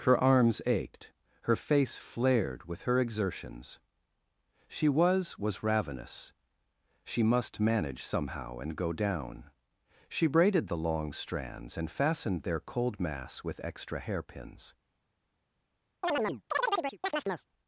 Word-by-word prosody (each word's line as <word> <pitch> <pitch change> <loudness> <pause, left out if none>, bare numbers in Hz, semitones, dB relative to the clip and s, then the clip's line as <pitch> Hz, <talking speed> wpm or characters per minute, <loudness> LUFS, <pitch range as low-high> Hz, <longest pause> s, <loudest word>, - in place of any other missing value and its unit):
Her 125 -1 +6
arms 125 -4 +5
ached; 120 -5 -1 0.3
her 115 - +3
face 140 +2 +2
flared 120 - +1
with 85 +1 -8
her 125 0 +3
exertions. 105 - -3 0.9
She 155 - +2
was 175 +5 +3
was 105 -2 -2
ravenous 105 - -2 0.7
she - - -1
must 120 +1 +2
manage 105 - +1
somehow 70 -4 -4
and 75 +5 -6
go 85 -1 -1
down. 80 - -3 0.6
She - - +2
braided 170 +3 +5
the 85 - -1
long 80 -2 -2
strands - - -6
and 80 0 -4
fastened 140 - 0
their - - -2
cold 120 -4 -3
mass 75 -8 -5
with - - -6
extra - - -6
hairpins. - - -8
105 Hz, 110 wpm, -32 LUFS, 80-125 Hz, 0.9 s, Her